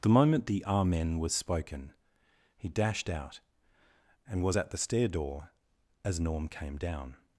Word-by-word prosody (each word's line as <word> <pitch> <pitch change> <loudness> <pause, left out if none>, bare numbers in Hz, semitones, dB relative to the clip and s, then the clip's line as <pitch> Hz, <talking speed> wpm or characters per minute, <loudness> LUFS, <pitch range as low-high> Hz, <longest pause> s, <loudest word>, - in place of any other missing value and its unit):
The 105 - +4
moment 140 +7 +8
the 100 -3 -1
"amen" 90 -5 +2
was 80 0 -2
spoken, 75 -5 -2 0.6
he - - -7
dashed 110 -1 0
out, 80 -6 -6 0.9
and 90 - -3
was 95 0 +2
at - - +1
the - - -7
stair 115 0 +2
door 75 -1 -5 0.5
as 90 -4 -1
Norm 80 -1 -2
came 75 -3 -9
down. 75 -7 -7
85 Hz, 155 wpm, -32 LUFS, 80-100 Hz, 0.9 s, moment